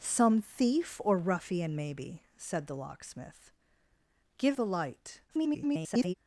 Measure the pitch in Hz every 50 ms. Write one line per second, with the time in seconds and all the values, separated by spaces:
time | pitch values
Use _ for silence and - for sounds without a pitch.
0 | - - - - 240 226 220 220 208 - - - 254 240 262 330 339 - - -
1 | - 208 196 180 165 190 185 170 - - 185 175 170 160 151 151 147 147 143 131
2 | 131 - - 156 _ _ _ _ - - - 165 147 143 139 135 135 139 131 -
3 | - - - 123 131 143 - - - - _ _ _ _ _ _ _ _ _ _
4 | _ _ _ _ _ _ _ - 254 277 277 262 226 202 185 175 156 135 - _
5 | _ - - - _ _ _ 311 320 302 294 - 285 285 285 285 160 - - 233
6 | 262 - - _ _